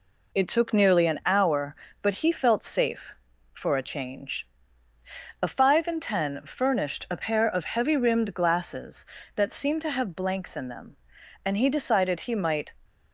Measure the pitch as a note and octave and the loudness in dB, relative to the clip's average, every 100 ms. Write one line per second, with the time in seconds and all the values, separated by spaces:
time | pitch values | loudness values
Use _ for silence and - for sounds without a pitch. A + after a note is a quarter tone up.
0 | _ _ _ G3 F#3 - A#3 G#3 G3 F3+ | _ _ _ -2 0 0 2 4 6 6
1 | E3 D#3 F3 G3+ F#3 D3 C#3+ - - _ | 4 0 0 2 4 2 -4 -10 -20 _
2 | G3+ G3 E4 - B3 A3 E3+ - C#3+ - | -2 0 -2 2 2 4 2 0 0 -2
3 | - - _ _ _ - F3+ C3+ C3 D3 | -16 -20 _ _ _ -6 -2 -2 -2 -8
4 | B2+ C3+ C#3 - - _ _ _ _ _ | -8 -10 -10 -10 -10 _ _ _ _ _
5 | - - - - F3 - C4 D#4 E4+ E4 | -20 -18 -18 -6 -6 4 4 6 2 -4
6 | - G3+ D3 C#3 D3+ - C4 B3 C#3+ - | -2 -2 -2 -4 -10 -2 0 2 -2 -4
7 | - F3 - A3 A3+ F3+ - A#3 A#3+ D4+ | -6 -6 0 2 2 0 -4 -2 0 2
8 | A#3+ A#3 A3 G#3+ E3+ F3 - C3 C3 - | 2 2 0 0 2 2 -2 -8 -8 -10
9 | - - - - G3+ - C#4 D#4 D#4 B3+ | -10 -16 -10 -2 0 2 0 0 -2 -2
10 | A3+ E3 F#3 F#3+ F3+ D3+ B2+ A#2 - - | -4 -4 -4 -4 -6 -8 -8 -10 -14 -20
11 | _ - - - G3 G3+ C4+ C#4 - G#3+ | _ -20 -20 -8 -4 2 2 2 2 2
12 | F#3 F3 - A3 E3+ D3+ D3 - - _ | 2 0 -2 -2 0 -2 -4 -16 -20 _
13 | _ | _